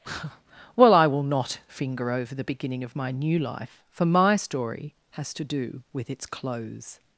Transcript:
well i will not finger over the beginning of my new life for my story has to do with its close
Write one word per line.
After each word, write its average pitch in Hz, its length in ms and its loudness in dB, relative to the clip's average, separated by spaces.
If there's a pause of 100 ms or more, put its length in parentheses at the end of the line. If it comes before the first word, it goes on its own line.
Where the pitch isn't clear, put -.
(760)
well 233 180 10
i 160 120 8
will 143 180 2
not 139 440 -2
finger 127 440 -4
over 123 220 -4
the 135 100 -6
beginning 127 400 -6
of 120 120 -12
my 131 160 -4
new 151 260 0
life - 440 -6 (100)
for - 140 0
my 185 300 6
story 143 640 -4 (180)
has - 220 -10
to 156 100 -6
do 131 380 -6 (100)
with 135 180 -8
its - 160 -10
close 113 760 -10 (160)